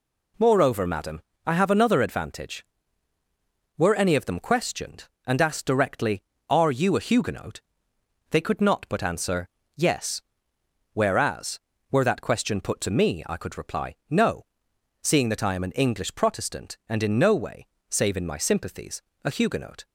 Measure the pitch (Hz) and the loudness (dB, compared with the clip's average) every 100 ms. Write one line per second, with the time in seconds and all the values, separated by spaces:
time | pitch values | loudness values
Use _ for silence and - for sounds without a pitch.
0 | _ _ _ _ 226 208 143 101 90 80 | _ _ _ _ 4 6 4 2 -2 -2
1 | 78 80 _ _ - 165 190 202 233 165 | -6 -12 _ _ -2 0 4 4 4 4
2 | 101 95 76 - 67 - _ _ _ _ | 2 -2 -6 -8 -12 -12 _ _ _ _
3 | _ _ _ _ _ _ _ - 175 202 | _ _ _ _ _ _ _ 2 2 4
4 | 196 143 - 87 - 240 - - - - | 4 2 0 -6 0 -2 -2 -8 -12 -14
5 | - _ - 131 160 - - 135 131 - | -20 _ -4 0 0 0 0 2 0 0
6 | 117 98 _ _ - 151 160 123 190 131 | -2 -2 _ _ 0 2 2 2 2 0
7 | - 240 180 - - - _ _ _ _ | 2 0 0 -8 -14 -16 _ _ _ _
8 | _ _ _ 160 160 208 202 185 - 104 | _ _ _ -2 0 0 2 0 -2 -4
9 | 92 85 - 90 87 _ _ - 170 98 | -4 -4 -2 -4 -4 _ _ -2 0 0
10 | - - _ _ _ _ _ _ _ 107 | -6 -10 _ _ _ _ _ _ _ 0
11 | 104 98 139 62 - - _ _ _ 135 | 2 2 0 -2 -12 -12 _ _ _ 2
12 | 123 107 - 117 - 101 - - - 113 | 2 0 -2 -2 -2 -4 -4 -4 -2 0
13 | 208 90 - 82 92 - - 80 67 - | 0 -2 -8 -8 -8 -10 -8 -6 -6 -10
14 | _ 165 214 - _ _ _ _ _ _ | _ 2 2 0 _ _ _ _ _ _
15 | - 151 120 107 104 92 92 - 135 107 | 0 2 2 0 -2 -2 -4 0 0 0
16 | 92 - 226 - - 71 - - - 110 | -8 0 0 0 -10 -10 -14 -20 -6 -2
17 | 107 107 190 196 101 - - _ _ - | 0 4 4 2 -2 -12 -20 _ _ 0
18 | 104 92 87 73 - 208 - - 50 - | 0 0 -6 -6 0 0 -2 -12 -12 -14
19 | _ _ 143 - 226 80 65 - - | _ _ -6 -2 -2 -2 -8 -16 -20